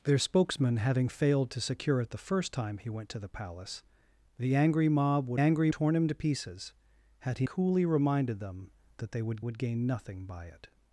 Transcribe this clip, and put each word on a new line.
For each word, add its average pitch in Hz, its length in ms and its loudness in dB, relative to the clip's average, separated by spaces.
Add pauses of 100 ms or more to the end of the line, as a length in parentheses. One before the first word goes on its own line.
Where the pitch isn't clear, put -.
Their 143 140 4
spokesman 135 600 2
having 127 320 2
failed 143 420 2
to 117 100 -6
secure 131 400 0
it 117 80 -6
the - 80 -10
first 190 340 -4
time 104 280 -4
he 117 100 -10
went 110 200 -8
to 117 100 -8
the 101 100 -10
palace, 90 540 -12 (560)
the 127 160 0
angry 156 340 4
mob 143 380 2
would 123 120 -2
angry 160 340 4
torn 151 260 2
him 165 120 2
to 147 80 -2
pieces, 104 580 -6 (460)
had 127 180 -6
he 131 80 2
coolly 185 400 2
reminded 139 540 2
them 95 320 -10 (260)
that 110 140 -8
they 117 100 -4
would 110 200 -4
would 117 200 -8
gain 120 280 -2
nothing 101 400 -4
by 87 200 -12
it. 80 220 -20 (240)